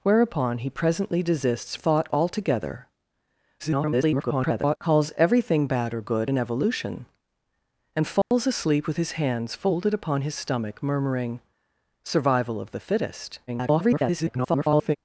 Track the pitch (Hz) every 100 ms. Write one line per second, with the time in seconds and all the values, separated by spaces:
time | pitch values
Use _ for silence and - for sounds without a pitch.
0 | 196 220 233 156 127 120 131 - 165 165
1 | - 175 175 160 127 120 - - 165 156
2 | - 147 175 - 190 117 73 - - _
3 | _ _ _ _ _ _ 156 139 151 -
4 | 156 - 151 143 131 117 143 151 160 151
5 | 151 - 170 240 - 156 139 127 117 117
6 | 104 110 113 135 117 120 202 233 104 98
7 | 123 _ _ _ _ _ _ _ _ 151
8 | 156 - - 247 - - 156 147 147 156
9 | 165 - 143 117 113 - 196 170 208 208
10 | 165 139 143 - - 123 107 - 143 143
11 | 139 127 120 120 _ _ _ _ _ _
12 | - 165 139 127 120 110 104 107 - 208
13 | 131 - - - - 120 127 156 208 233
14 | 131 175 160 131 127 151 147 151 - 151